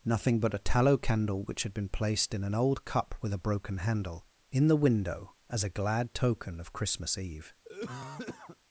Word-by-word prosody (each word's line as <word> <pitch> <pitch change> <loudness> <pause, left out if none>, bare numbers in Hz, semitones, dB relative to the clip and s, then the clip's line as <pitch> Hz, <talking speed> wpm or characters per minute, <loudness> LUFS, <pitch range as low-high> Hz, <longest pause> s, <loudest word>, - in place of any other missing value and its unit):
Nothing 115 +1 +2
but 115 -1 +1
a 100 - -2
tallow 125 +7 +5
candle 105 -5 0
which - - -3
had 115 -4 -6
been 100 -2 -4
placed 105 +3 +1
in 100 -3 -3
an 100 +1 -2
old 130 +4 +2
cup - - -2
with 105 - -3
a - - -1
broken 100 0 -3
handle, 95 -4 -3 0.3
in 140 +3 +5
the 160 - +8
window, 115 - +1
as 120 -4 0
a 105 - -2
glad 110 +5 -1
token 100 -8 -1
of 85 - -13
Christmas - - -1
Eve. 85 -5 -10
105 Hz, 185 wpm, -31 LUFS, 100-120 Hz, 0.3 s, the